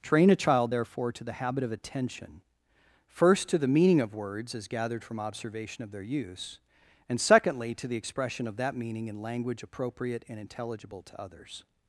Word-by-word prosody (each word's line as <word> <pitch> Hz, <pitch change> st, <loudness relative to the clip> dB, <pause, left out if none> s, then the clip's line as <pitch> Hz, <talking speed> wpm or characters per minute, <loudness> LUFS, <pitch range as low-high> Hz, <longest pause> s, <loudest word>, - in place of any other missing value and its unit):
Train 160 Hz, +5 st, +7 dB
a 195 Hz, -, +9 dB
child, 125 Hz, -9 st, +3 dB
therefore, 120 Hz, 0 st, -2 dB
to 115 Hz, -, -13 dB
the 115 Hz, -, -8 dB
habit 130 Hz, +1 st, -3 dB
of 120 Hz, -, -4 dB
attention, 125 Hz, +4 st, -8 dB, 0.7 s
first 185 Hz, +3 st, +5 dB
to 180 Hz, -, +4 dB
the 135 Hz, -4 st, -1 dB
meaning 165 Hz, +4 st, +7 dB
of 110 Hz, -5 st, -2 dB
words 105 Hz, +3 st, -8 dB
as 105 Hz, -4 st, -9 dB
gathered 115 Hz, -1 st, -4 dB
from 110 Hz, +1 st, -9 dB
observation 110 Hz, +2 st, -8 dB
of 105 Hz, -, -14 dB
their 100 Hz, -2 st, -11 dB
use, 105 Hz, -6 st, -7 dB, 0.5 s
and 120 Hz, -1 st, -1 dB
secondly 170 Hz, -, +6 dB
to 130 Hz, -, -8 dB
the 120 Hz, -1 st, -3 dB
expression 120 Hz, +3 st, -5 dB
of 105 Hz, -, -9 dB
that 130 Hz, +3 st, -3 dB
meaning 115 Hz, -2 st, -6 dB
in 105 Hz, -1 st, -10 dB
language 120 Hz, +1 st, -5 dB
appropriate 125 Hz, -2 st, -6 dB
and 115 Hz, -3 st, -12 dB
intelligible 105 Hz, -2 st, -10 dB
to -, -, -18 dB
others. -, -, -14 dB
120 Hz, 185 wpm, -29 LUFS, 110-130 Hz, 0.7 s, a